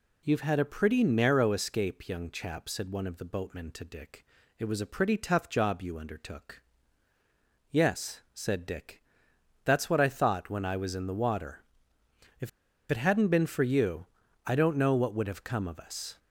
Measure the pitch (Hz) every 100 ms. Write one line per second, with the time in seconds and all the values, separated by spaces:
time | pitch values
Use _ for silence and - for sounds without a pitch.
0 | _ _ 151 147 147 147 143 - 202 254
1 | 202 113 120 139 113 101 - 113 98 -
2 | - 90 85 - 98 73 - - 95 98
3 | 95 87 87 98 92 90 82 - 80 82
4 | 73 - _ _ _ _ 110 104 104 -
5 | 190 214 - 175 - 120 107 90 90 80
6 | 78 78 - 73 - - _ _ _ _
7 | _ _ _ _ _ _ _ 143 156 -
8 | - - _ - - 95 87 82 - -
9 | _ _ _ _ _ _ - 143 - 160
10 | 139 - 123 92 - 104 95 95 95 92
11 | 92 98 120 101 76 - _ _ _ _
12 | _ _ - _ 127 _ _ _ - 135
13 | 156 202 202 165 160 - 127 135 101 82
14 | 87 _ _ _ - 131 160 143 139 131
15 | 120 107 101 95 - 120 92 82 - -
16 | - - _